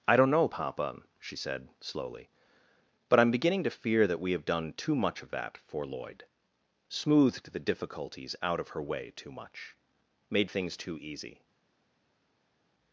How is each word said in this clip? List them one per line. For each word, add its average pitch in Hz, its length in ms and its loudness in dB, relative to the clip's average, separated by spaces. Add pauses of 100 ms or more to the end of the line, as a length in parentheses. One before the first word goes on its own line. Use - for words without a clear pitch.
"I 113 80 6
don't 131 160 6
know, 156 160 4
papa," 71 560 -4 (180)
she - 160 -12
said, 65 360 -8 (100)
slowly, 62 480 -8 (800)
"but 120 100 8
I'm 120 120 6
beginning 165 320 2
to 120 60 0
fear 110 380 4
that 85 140 0
we 92 100 0
have 82 140 -2
done 82 320 -2
too 156 180 0
much 98 260 0
of 67 100 -14
that 58 260 -6
for 73 280 -6
Lloyd; 62 380 -10 (640)
smoothed - 640 4
the 90 80 -6
difficulties 73 800 -6
out 85 200 0
of - 80 -8
her 78 120 -6
way 69 360 -6
too - 140 -14
much; - 440 -16 (540)
made 101 200 2
things 90 300 -4
too 82 220 -8
easy. 71 420 -14 (1500)